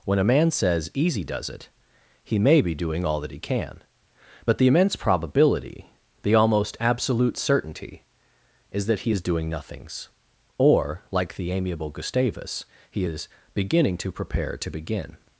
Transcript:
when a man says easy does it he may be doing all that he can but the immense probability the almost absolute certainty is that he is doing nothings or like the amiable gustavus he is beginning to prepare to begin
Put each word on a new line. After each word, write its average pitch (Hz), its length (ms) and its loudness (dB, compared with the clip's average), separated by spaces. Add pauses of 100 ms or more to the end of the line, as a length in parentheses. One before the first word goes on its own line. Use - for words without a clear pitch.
when 98 140 2
a 95 40 2
man 143 280 4
says 85 420 0
easy 139 300 0
does 67 260 -6
it - 200 -14 (540)
he 110 160 0
may 139 220 6
be 87 140 0
doing 82 300 -2
all 78 160 0
that 73 100 -8
he 76 80 -12
can 110 420 -6 (680)
but 113 80 2
the 131 80 4
immense 170 300 4
probability 85 960 0 (320)
the 101 100 2
almost 110 460 4
absolute 120 580 0
certainty - 640 -4 (680)
is 101 160 -2
that 110 140 2
he 113 100 0
is 101 100 0
doing 82 300 0
nothings 73 580 -10 (480)
or 90 460 4 (100)
like 92 240 -2
the 87 160 -4
amiable 90 380 -4
gustavus - 720 -4 (260)
he 98 140 -2
is 82 260 -4 (280)
beginning 101 420 2
to 95 140 -4
prepare 71 460 -4
to - 120 -8
begin 80 480 -6 (220)